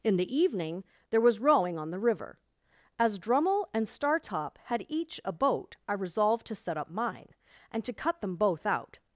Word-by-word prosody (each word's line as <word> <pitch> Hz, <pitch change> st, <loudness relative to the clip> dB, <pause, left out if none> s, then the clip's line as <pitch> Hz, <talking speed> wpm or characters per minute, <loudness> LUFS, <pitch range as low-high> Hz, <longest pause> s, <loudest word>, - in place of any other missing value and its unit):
In 210 Hz, -4 st, +4 dB
the 180 Hz, +8 st, -1 dB
evening 190 Hz, -, +1 dB, 0.3 s
there 225 Hz, -, +4 dB
was 235 Hz, -2 st, +6 dB
rowing 230 Hz, -, +5 dB
on 155 Hz, +1 st, -6 dB
the 185 Hz, -, -5 dB
river. 235 Hz, 0 st, 0 dB, 0.6 s
As 230 Hz, -4 st, +2 dB
Drummle 320 Hz, -, +3 dB
and 220 Hz, 0 st, +1 dB
Startop 285 Hz, -, -1 dB
had 235 Hz, -1 st, -2 dB
each 320 Hz, +2 st, -4 dB
a 190 Hz, -, -2 dB
boat, 270 Hz, +10 st, 0 dB
I -, -, 0 dB
resolved 210 Hz, +4 st, +1 dB
to 220 Hz, -, -5 dB
set 170 Hz, -5 st, -4 dB
up 150 Hz, +1 st, -5 dB
mine, 230 Hz, +8 st, -4 dB, 0.4 s
and 225 Hz, 0 st, -3 dB
to 245 Hz, -, -3 dB
cut 335 Hz, +9 st, -2 dB
them 185 Hz, -3 st, -4 dB
both 185 Hz, -4 st, +1 dB
out. -, -, -1 dB
220 Hz, 190 wpm, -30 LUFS, 180-270 Hz, 0.6 s, was